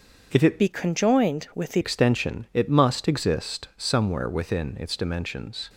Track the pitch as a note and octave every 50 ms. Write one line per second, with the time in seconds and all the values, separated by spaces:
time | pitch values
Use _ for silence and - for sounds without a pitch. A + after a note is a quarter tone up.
0 | _ _ - _ - _ - C3+ D3 D#3+ - - G3+ F#3 - - - F3 E3 -
1 | G3+ G#3+ B3+ C4+ A#3+ E3+ C#3 D3+ - - - - E3+ - - F#3 E3 - - -
2 | B2+ A#2+ A#2+ - - E2 - - A#2 _ _ A#2+ A#2 - C#3+ D3 C#3 B2 - -
3 | - - D3+ C3+ - G2+ D#2+ D2+ - - - - - - _ - - - - A#2+
4 | G#2+ G2 E2+ C2+ B1+ A#1+ F2 D#2+ E2+ - G#2 F2 D#2 C#2 - - - - - -
5 | - E2+ E2+ F2 F2+ - - C2+ A1+ - A2+ - - - _